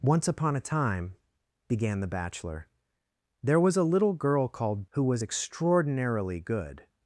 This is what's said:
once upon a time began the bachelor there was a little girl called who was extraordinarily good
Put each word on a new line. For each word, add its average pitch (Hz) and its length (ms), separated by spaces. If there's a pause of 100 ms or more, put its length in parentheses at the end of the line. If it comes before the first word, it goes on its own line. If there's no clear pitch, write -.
once 156 260
upon 156 280
a 131 60
time 95 540 (520)
began 107 320
the 98 80
bachelor 87 600 (760)
there 147 160
was 180 180
a 185 60
little 190 300
girl 143 340
called 107 440
who 143 120
was 123 200
extraordinarily 127 1160
good 85 460 (200)